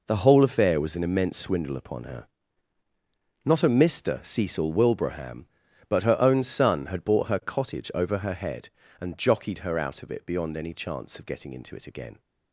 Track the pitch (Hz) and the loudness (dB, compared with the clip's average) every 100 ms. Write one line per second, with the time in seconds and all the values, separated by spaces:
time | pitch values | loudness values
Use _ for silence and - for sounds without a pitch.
0 | - 107 127 139 135 - 98 78 78 87 | -2 4 8 8 6 4 4 4 0 -2
1 | 85 95 92 - - 90 73 67 - 62 | 0 0 0 -2 -2 -2 -2 -8 -8 -12
2 | 62 62 - _ _ _ _ _ _ _ | -10 -14 -16 _ _ _ _ _ _ _
3 | _ _ _ _ 135 156 156 120 165 - | _ _ _ _ 0 4 4 6 4 2
4 | - 65 - - 98 - 80 82 120 117 | -4 -6 -4 -2 -2 -2 0 4 2 2
5 | 73 71 64 60 - _ _ _ _ 95 | -4 -4 -12 -14 -18 _ _ _ _ 0
6 | 110 104 131 131 127 - 123 78 71 92 | 2 4 4 4 0 0 0 0 -4 -6
7 | - 107 - 110 - - 131 127 - - | 0 0 2 -4 -2 -4 -4 -8 -6 -4
8 | 90 98 98 87 87 60 - _ _ _ | -2 -2 -4 -6 -6 -8 -14 _ _ _
9 | 90 85 123 113 - 90 95 82 69 - | -10 -2 0 0 -2 -8 -4 -4 -4 -10
10 | - - - 87 80 78 82 82 90 69 | -12 -12 -6 -6 -4 -8 -10 -10 -8 -8
11 | 52 - - 67 71 64 - - - - | -10 -16 -12 -12 -10 -14 -14 -16 -14 -14
12 | 60 50 _ _ _ | -14 -16 _ _ _